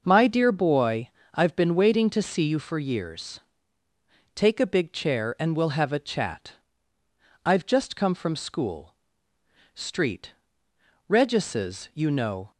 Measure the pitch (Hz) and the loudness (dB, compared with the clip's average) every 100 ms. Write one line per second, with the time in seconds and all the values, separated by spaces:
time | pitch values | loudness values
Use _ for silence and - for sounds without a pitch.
0 | - 196 240 240 247 190 180 139 117 113 | 6 6 6 4 2 2 4 4 4 0
1 | 117 _ _ - 170 - 170 170 208 226 | -6 _ _ 0 0 2 2 4 4 4
2 | 220 220 - - 151 151 - 160 139 113 | 0 0 -4 -2 -2 -2 -4 -8 -4 -4
3 | 85 80 - - _ _ _ _ _ _ | -6 -12 -16 -18 _ _ _ _ _ _
4 | _ _ _ - 208 226 247 185 165 - | _ _ _ 0 0 2 0 0 -2 -4
5 | 160 123 110 - 160 160 165 143 143 147 | -2 -2 -4 -4 -2 0 -2 0 -2 -2
6 | - - 104 80 - - _ _ _ _ | -6 -6 -6 -6 -18 -20 _ _ _ _
7 | _ _ _ _ - 185 - 262 - - | _ _ _ _ 0 0 2 0 0 -2
8 | 196 180 170 160 - - 113 80 80 _ | -2 0 -4 -6 -6 -4 -4 -6 -14 _
9 | _ _ _ _ _ _ _ - - - | _ _ _ _ _ _ _ -14 -10 -2
10 | 143 90 - _ _ _ _ _ _ _ | -2 -2 -14 _ _ _ _ _ _ _
11 | _ 214 262 233 - 117 92 98 - 151 | _ 2 4 0 0 -4 -4 -8 -14 -4
12 | 156 143 110 95 104 | -2 0 -2 -4 -10